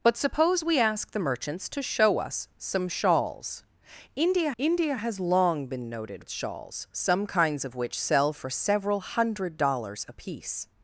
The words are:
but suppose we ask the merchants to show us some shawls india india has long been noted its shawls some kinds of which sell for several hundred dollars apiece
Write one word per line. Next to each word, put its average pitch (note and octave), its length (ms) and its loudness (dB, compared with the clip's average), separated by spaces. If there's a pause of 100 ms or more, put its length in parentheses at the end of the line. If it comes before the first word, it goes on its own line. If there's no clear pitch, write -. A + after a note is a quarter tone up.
but A#3 140 4
suppose E4+ 460 2
we D#4+ 160 2
ask G#3+ 320 0
the G#3+ 80 -2
merchants D3 500 -2
to C#4 140 -6
show G#3+ 340 4
us - 300 -6 (100)
some F#3 300 -2
shawls C3 760 0 (520)
india E4+ 420 2
india D#4+ 380 2
has G#3+ 240 -4
long F3 460 4
been B2 240 -6
noted A2 340 -8
its - 140 -14
shawls - 580 -8
some G3 360 0
kinds D#3 360 0
of B2 120 -6
which B2 240 -2
sell D3 340 2
for - 160 -8
several G3+ 520 0
hundred G3 580 -2
dollars B2 500 0
apiece - 580 -10 (160)